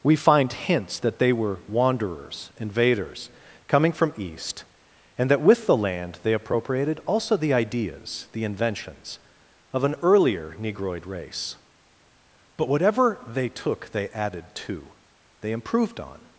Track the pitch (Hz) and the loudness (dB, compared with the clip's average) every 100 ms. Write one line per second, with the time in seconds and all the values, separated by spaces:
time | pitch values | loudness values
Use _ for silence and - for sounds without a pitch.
0 | 139 151 - 147 131 - - 156 95 - | 4 6 6 6 4 -2 0 0 -2 -4
1 | 117 - 127 120 107 92 - 110 127 127 | -4 2 2 2 0 -4 -4 0 2 2
2 | 104 78 73 - - - 107 101 123 113 | -4 -6 -12 -16 -16 -10 -4 2 2 2
3 | 78 - - - - - - 143 165 165 | -2 -10 -18 -20 -20 -20 0 4 4 2
4 | 160 123 92 78 - - - _ _ _ | -2 -2 -8 -8 -12 -12 -16 _ _ _
5 | _ - 131 139 151 233 - 127 101 90 | _ -4 2 4 6 6 4 2 2 -2
6 | 87 87 110 110 - 120 113 131 143 156 | -6 -4 0 0 0 -2 0 -2 -2 -4
7 | - 214 - 196 151 127 110 120 98 71 | -2 -2 0 0 2 2 2 -2 -4 -8
8 | 78 - - 113 107 98 117 104 - 73 | -14 -14 -10 -6 -6 -2 -2 -2 -12 -16
9 | - - _ _ _ _ _ 131 139 147 | -18 -18 _ _ _ _ _ -2 0 2
10 | 175 202 151 90 78 80 110 98 95 87 | 4 6 6 0 -8 -8 -8 -4 -4 -6
11 | 85 92 71 - - - _ _ _ _ | -8 -10 -10 -10 -12 -14 _ _ _ _
12 | _ _ _ _ _ - 131 143 190 220 | _ _ _ _ _ -6 -2 2 2 4
13 | 247 196 117 120 123 - 156 107 - 107 | 2 0 -8 -4 -4 -4 -4 -4 -4 -4
14 | 101 107 104 90 85 - - 87 71 _ | -4 -4 -4 -6 -14 -14 -8 -10 -10 _
15 | _ _ _ _ 107 113 - 233 226 - | _ _ _ _ -8 -6 -2 -2 -2 -6
16 | 69 65 - | -14 -18 -20